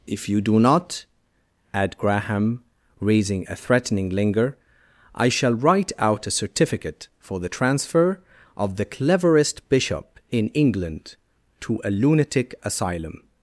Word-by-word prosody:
If 100 +1 -7
you 100 +1 +1
do 110 +2 +3
not,' 155 +8 +3 0.7
add 100 -3 -2
Graham, 105 +3 -1 0.4
raising 100 -2 +1
a - - -7
threatening 125 -7 0
linger, 105 +7 0 0.6
'I 120 +1 +3
shall 125 0 +2
write 170 - +3
out 105 -1 +1
a - - -5
certificate - - -2
for 95 - -8
the 90 0 -6
transfer 165 - +1 0.4
of 100 -2 -4
the 105 - -2
cleverest 155 - +2
bishop 135 -3 -1
in 115 -2 0
England 95 - -1 0.5
to 115 -1 -4
a 100 - -3
lunatic 135 +2 +2
asylum.' 90 -6 -5
110 Hz, 130 wpm, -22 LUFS, 100-140 Hz, 0.7 s, do